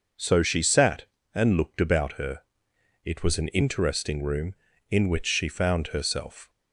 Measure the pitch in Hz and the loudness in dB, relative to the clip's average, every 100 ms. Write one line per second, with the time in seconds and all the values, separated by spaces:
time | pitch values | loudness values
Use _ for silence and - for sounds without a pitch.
0 | _ _ - 90 85 82 78 - 127 76 | _ _ 4 4 4 0 2 4 4 0
1 | - _ _ - 117 87 78 - 85 82 | -16 _ _ 0 2 2 0 -2 0 2
2 | 69 - 67 67 _ _ _ _ _ _ | 0 -6 -8 -8 _ _ _ _ _ _
3 | 80 82 85 - 78 92 - - 82 - | -10 -2 0 0 -2 0 0 0 0 -2
4 | - 73 71 73 85 - _ _ _ 101 | -6 -4 -2 -2 -4 -10 _ _ _ 0
5 | 98 82 - - 80 - 90 87 78 73 | 2 0 -2 -4 -4 -2 0 0 -2 -4
6 | - - 71 - - _ _ | -4 -6 -10 -18 -20 _ _